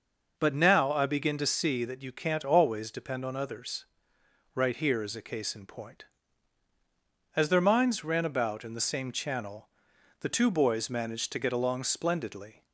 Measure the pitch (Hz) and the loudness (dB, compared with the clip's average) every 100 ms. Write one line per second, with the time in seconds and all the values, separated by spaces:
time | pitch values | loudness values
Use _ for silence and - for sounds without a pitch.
0 | _ _ _ _ 151 139 175 190 135 147 | _ _ _ _ 0 4 6 6 4 2
1 | 139 143 147 147 143 - 165 123 117 131 | 0 0 0 0 -2 0 0 0 -4 -6
2 | 131 - 165 156 139 170 147 110 110 - | -12 -6 -4 -2 4 6 6 0 -6 -10
3 | - 131 131 131 139 110 - - - _ | -8 -6 -4 -4 -6 -8 -8 -10 -12 _
4 | _ _ _ _ _ - 131 117 156 117 | _ _ _ _ _ 0 0 2 0 0
5 | 104 110 - 117 104 110 98 - 107 - | -2 -8 -8 -6 -6 -8 -12 -14 -14 -18
6 | - _ _ _ _ _ _ _ _ _ | -20 _ _ _ _ _ _ _ _ _
7 | _ _ _ - 151 180 180 233 254 214 | _ _ _ 0 4 4 6 4 4 0
8 | 151 165 165 131 113 107 113 113 - 143 | -2 -2 0 0 -2 -2 -8 -4 -2 -2
9 | 131 - 151 127 104 104 _ _ _ _ | -4 -6 -4 -4 -6 -12 _ _ _ _
10 | _ _ 151 - 240 165 131 113 110 120 | _ _ -4 2 2 4 2 2 -2 -4
11 | 113 113 - 120 123 120 127 127 131 - | -4 -6 -6 -4 -2 0 -2 -2 -2 0
12 | 165 170 113 98 104 - _ | 0 -2 -4 -10 -16 -20 _